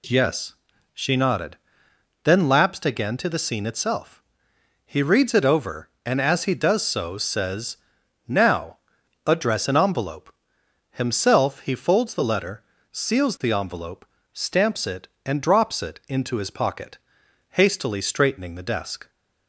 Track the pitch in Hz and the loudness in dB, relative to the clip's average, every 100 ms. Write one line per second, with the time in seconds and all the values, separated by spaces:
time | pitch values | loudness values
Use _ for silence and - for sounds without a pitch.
0 | - 127 117 - - _ _ _ _ - | 0 2 2 -2 -12 _ _ _ _ -8
1 | - 131 131 104 78 - _ _ _ _ | -2 0 2 0 -6 -14 _ _ _ _
2 | _ _ - 185 151 135 185 190 156 120 | _ _ 4 4 6 4 4 0 -4 -2
3 | 104 123 175 156 - 113 107 - 220 226 | -4 -4 -6 -6 -4 -4 -4 -4 -4 -6
4 | - _ _ _ _ _ _ _ _ 143 | -8 _ _ _ _ _ _ _ _ -2
5 | 143 220 269 214 135 156 101 78 - _ | 2 4 4 4 4 2 0 -10 -14 _
6 | - 131 139 175 - 165 160 214 - 107 | -4 0 2 0 0 0 0 0 -2 -4
7 | 85 98 - 110 92 98 120 - _ _ | -6 -6 -4 -2 -2 -4 -8 -14 _ _
8 | _ _ - 139 220 98 80 - _ _ | _ _ -4 2 2 2 -4 -18 _ _
9 | _ _ - 165 123 110 - 139 196 151 | _ _ 0 0 2 0 2 2 2 0
10 | 92 78 - _ _ _ _ _ _ - | -4 -10 -18 _ _ _ _ _ _ -4
11 | 120 - 247 202 135 - - 131 - 202 | -2 2 4 4 2 -2 -6 -4 2 2
12 | 247 - 120 104 87 107 _ _ _ - | 0 -4 -2 -2 -4 -12 _ _ _ -10
13 | - 240 285 - 120 101 98 87 85 95 | -2 0 0 0 -2 0 -2 -8 -10 -12
14 | _ _ _ - - 180 220 214 104 92 | _ _ _ -10 -2 2 2 0 -6 -8
15 | - _ - 143 139 208 220 - 82 - | -12 _ -4 -2 4 4 4 -4 -8 -10
16 | _ 135 127 117 98 - 110 - - - | _ -4 -2 -4 -6 -4 -4 -4 -16 -16
17 | _ _ _ _ _ - 196 - 127 101 | _ _ _ _ _ 2 2 2 -4 -4
18 | - - 139 - 90 85 87 98 78 - | -4 0 0 0 -10 -8 -6 -6 -6 -14
19 | - _ _ _ | -18 _ _ _